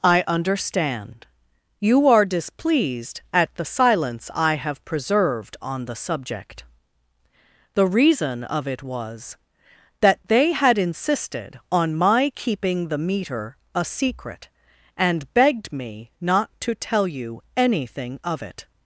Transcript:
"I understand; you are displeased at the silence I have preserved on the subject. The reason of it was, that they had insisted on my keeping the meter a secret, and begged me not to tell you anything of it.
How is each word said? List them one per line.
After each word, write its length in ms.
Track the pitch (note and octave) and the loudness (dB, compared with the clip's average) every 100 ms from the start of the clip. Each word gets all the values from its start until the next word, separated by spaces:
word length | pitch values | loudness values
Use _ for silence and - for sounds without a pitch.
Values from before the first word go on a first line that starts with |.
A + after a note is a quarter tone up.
"I 200 | F#3 F3 | 6 4
understand; 1000 | F3 E3+ E3+ G3+ - F#3+ D3+ A#2+ G2+ G#2+ - _ _ _ _ _ | 2 -2 0 -2 -2 -2 -2 -4 -8 -16 -20 _ _ _ _ _
you 280 | G#3 C4 C#4+ | 2 4 6
are 180 | A3+ | 6
displeased 960 | G3 F3+ - - D#4+ D#4 D#3 A#2+ A#2+ - _ | 4 -2 -6 -6 -2 0 0 -4 -10 -16 _
at 220 | F3+ E3 | 2 2
the 100 | - | -2
silence 640 | D#3+ - B3 G3+ C3+ A#2 - | -8 2 4 4 0 -6 -10
I 220 | - D#3+ | -2 0
have 280 | D#3 D3 C3+ | 0 -4 -8
preserved 760 | - D#3 B2+ G#3 E3+ A#2+ G#2+ - | -6 -8 0 2 2 -2 -8 -12
on 240 | C3 C3+ | -8 -8
the 100 | A#2+ | -8
subject. 680 | A#2 - D3+ B2+ G#2+ - - - _ _ _ _ _ _ _ _ _ _ | -10 -6 -6 -4 -10 -10 -20 -20 _ _ _ _ _ _ _ _ _ _
The 100 | - | 2
reason 580 | F#3+ G#3 D4+ D#4 C#3+ A#2+ | 4 6 4 4 -2 -6
of 220 | A#2+ D#3 C3+ | -4 -4 -4
it 140 | C3 | -8
was, 560 | C3+ B2+ A2 A2+ - - _ _ _ _ _ _ | -6 -8 -8 -12 -16 -20 _ _ _ _ _ _
that 200 | G3+ F#3 - | 4 4 2
they 260 | A3+ D#4 | 2 2
had 240 | C#4+ C4+ G#3+ | 2 2 4
insisted 840 | F3 E3 - D4 - A#2+ G2+ - _ | 0 -2 -2 -2 -2 -10 -12 -18 _
on 240 | F3+ E3 | 0 2
my 360 | D#3 F#3 A#3 C#4 | 2 4 4 2
keeping 520 | - - G#3 F#3+ F3+ E3+ | -2 -4 -2 -2 -2 -2
the 100 | D3 | -2
meter 600 | E3+ G3 F#3 A#2+ A2 - _ | -2 -4 -4 -6 -8 -14 _
a 100 | F3+ | -4
secret, 640 | E3+ - C4 - - F2 - _ _ _ _ - | -4 -2 -4 -4 -14 -14 -20 _ _ _ _ -2
and 340 | F3+ E3+ C#3 | 0 0 0
begged 380 | A#3+ C#4 A#3+ - | 4 4 2 -8
me 400 | C#3 B2 G#2+ A#2 _ | -8 -8 -10 -16 _
not 300 | F3 F#3+ A3+ _ | 0 0 0 _
to 120 | - | -4
tell 320 | A3+ - A3 F#3+ | -4 -2 0 0
you 340 | C#3 A#2 A2+ _ | -4 -8 -10 _
anything 640 | - B3+ F#3+ B2+ - B2 C3+ | 0 2 2 -4 -8 -8 -6
of 180 | F3 D#3+ | -6 -6
it. 240 | F#2+ - - _ | -8 -14 -20 _